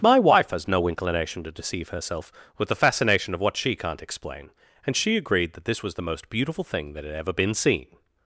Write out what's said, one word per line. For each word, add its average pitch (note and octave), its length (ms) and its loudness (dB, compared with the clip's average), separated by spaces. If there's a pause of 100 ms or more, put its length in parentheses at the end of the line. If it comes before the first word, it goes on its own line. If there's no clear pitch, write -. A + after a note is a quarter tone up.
My B3 140 10
wife D3 320 6
has E2+ 180 -4
no F2+ 200 2
inclination E2+ 560 -2
to D#2+ 80 -10
deceive - 380 -8
herself E2+ 420 -8 (260)
with G#2+ 120 -2
the A2 60 0
fascination G#2 600 2
of E2+ 40 -10
what G2+ 160 0
she A#2+ 200 -2
can't D#2+ 260 -6
explain, C#2+ 480 -12 (340)
and C3+ 120 -4
she A3 200 0
agreed F#2 380 0
that - 120 -20
this - 180 -4
was F#2+ 100 -8
the - 80 -8
most E2 260 -6
beautiful C#3+ 360 -4
thing D2 300 -8
that D2 100 -12
had D2+ 100 -10
ever D#2+ 180 -4
been F#2+ 220 0
seen. G#2 320 0 (400)